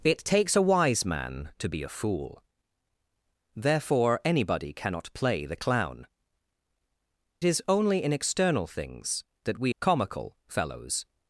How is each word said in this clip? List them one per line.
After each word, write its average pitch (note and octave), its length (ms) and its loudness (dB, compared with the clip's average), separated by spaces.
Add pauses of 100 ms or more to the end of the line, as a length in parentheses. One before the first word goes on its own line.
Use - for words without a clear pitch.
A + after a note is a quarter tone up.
It D#3+ 160 2
takes G3 360 2
a G#3 60 6
wise F3 440 4
man C#2 540 -4
to F#2 100 -4
be D#2+ 140 -4
a C2+ 60 -8
fool. F2 540 -4 (1120)
Therefore A#2+ 720 2
anybody F#2 480 0
cannot - 400 -6
play G2+ 320 -2
the D2+ 100 -6
clown. D#2+ 520 -2 (1400)
Is E3+ 240 2
only G3 340 2
in D3 100 0
external C#3+ 540 0
things - 580 -8 (200)
that G#2+ 140 -2
we B2 220 0
"comical G2+ 560 0 (120)
fellows." B1+ 580 -6 (240)